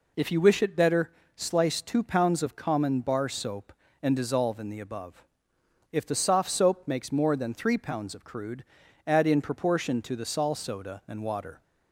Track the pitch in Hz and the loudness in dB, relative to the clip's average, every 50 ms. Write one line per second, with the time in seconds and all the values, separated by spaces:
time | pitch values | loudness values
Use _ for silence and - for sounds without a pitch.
0 | _ _ _ - 147 - 170 165 165 202 196 - 202 190 165 165 170 165 165 170 | _ _ _ -6 -4 0 0 6 6 6 6 6 0 -2 2 4 4 4 4 2
1 | 165 - _ _ _ _ _ - - - - 170 165 - - - - - - 233 | 0 -2 _ _ _ _ _ -12 -8 0 2 2 2 2 0 -4 -6 -2 -2 -2
2 | 226 - - 180 180 175 175 - 156 139 _ - - 165 156 147 147 139 135 127 | -2 2 2 2 4 4 2 0 -2 -6 _ -6 -2 0 0 2 2 0 0 -2
3 | 120 139 131 131 139 127 - - - 117 101 101 - - - _ _ _ _ _ | 0 -2 -2 -2 -2 -4 -6 -8 -8 -8 -8 -8 -14 -18 -20 _ _ _ _ _
4 | - 135 135 131 127 117 135 127 123 117 110 110 107 104 104 107 104 104 110 101 | 0 0 0 0 0 0 0 2 2 0 -2 -6 -10 -10 -10 -10 -10 -10 -10 -12
5 | 90 90 _ - _ _ _ _ _ _ _ _ _ _ _ _ _ _ - 151 | -12 -14 _ -20 _ _ _ _ _ _ _ _ _ _ _ _ _ _ -4 -4
6 | - - - - - - 185 190 185 - - - 190 180 185 - - - 135 127 | -2 -2 -4 -2 2 2 2 2 2 0 0 4 4 4 4 2 -4 -4 -4 -4
7 | - - 143 143 151 156 151 135 127 117 113 - - 226 240 240 - - 131 110 | -4 -2 0 0 2 2 0 0 -2 -6 -6 -4 -2 -2 -2 -2 -2 -6 -8 -6
8 | 104 95 - 101 _ - - 117 104 107 120 135 - _ _ _ _ _ _ _ | -8 -10 -12 -14 _ -12 -12 -10 -8 -8 -10 -12 -14 _ _ _ _ _ _ _
9 | _ 156 151 160 156 156 151 147 139 - 139 - - 175 175 160 - - 127 117 | _ 2 4 4 6 6 4 4 2 0 -6 -2 0 0 2 2 0 -2 -4 -4
10 | - - 131 113 117 - - 156 151 147 147 - - - 110 98 95 98 95 101 | -2 -4 -6 -6 -6 -6 -2 -2 0 0 -2 -4 -6 -8 -8 -8 -8 -12 -12 -12
11 | _ - 107 107 107 110 107 101 98 87 80 - _ _ _ _ _ _ | _ -12 -10 -8 -4 -4 -4 -4 -6 -10 -16 -18 _ _ _ _ _ _